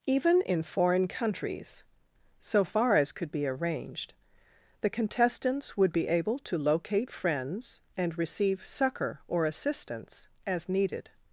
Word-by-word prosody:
Even 335 +7 +5
in 175 - 0
foreign 180 +2 +2
countries, 220 +2 -4 0.6
so 205 -3 +3
far 220 +4 +3
as 145 -1 +4
could 170 -4 -7
be 145 -2 -2
arranged, 150 +5 -4 0.7
the 210 - +2
contestants 240 +5 +1
would 190 -3 +4
be 165 - +1
able 170 +10 +1
to 180 - -3
locate 165 - +1
friends 170 - -2 0.2
and 175 -2 -1
receive 190 +3 0
succor 265 -1 -1
or 170 -2 +1
assistance 280 - -3 0.2
as 180 -2 -2
needed. 195 +1 -1
185 Hz, 130 wpm, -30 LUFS, 165-230 Hz, 0.7 s, Even